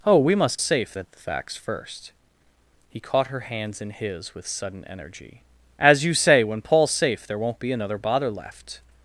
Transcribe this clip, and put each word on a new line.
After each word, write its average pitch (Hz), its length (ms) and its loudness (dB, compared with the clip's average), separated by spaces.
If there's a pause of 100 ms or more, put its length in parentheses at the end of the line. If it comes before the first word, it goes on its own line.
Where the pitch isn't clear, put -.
"Oh, 208 120 8
we 143 180 6
must 175 260 0
safe 117 380 -2
at 92 140 -12
the - 80 -20
facts - 360 -8
first." - 560 -12 (760)
He 113 120 -12
caught 135 280 0
her 135 140 -8
hands 107 400 -8
in 104 80 -8
his 101 440 -8
with - 140 -14
sudden 95 400 -10
energy. - 540 -16 (360)
"As 147 260 6
you 170 100 0
say, 139 300 6
when 110 180 -4
Paul's 156 300 4
safe - 360 -2
there 107 100 -4
won't 117 220 -4
be 123 120 -4
another 107 260 -4
bother 123 320 -2
left!" - 500 -14 (240)